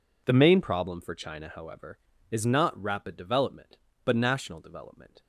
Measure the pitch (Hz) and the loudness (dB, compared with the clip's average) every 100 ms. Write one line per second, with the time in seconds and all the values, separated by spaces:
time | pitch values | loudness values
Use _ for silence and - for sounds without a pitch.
0 | _ _ - 131 151 190 - 90 90 87 | _ _ 4 6 8 6 4 -4 -2 -8
1 | - 85 - 78 78 - 82 - 78 - | -10 -12 -12 -12 -14 -14 -14 -14 -18 -18
2 | _ _ _ 113 113 131 160 - 101 101 | _ _ _ -2 2 2 2 -2 -6 -6
3 | - 85 92 127 117 80 - - _ _ | -8 -16 -2 0 0 -4 -20 -20 _ _
4 | - 117 123 135 - 82 78 80 58 - | 0 2 0 -2 -6 -14 -14 -16 -16 -20
5 | 64 - | -20 -20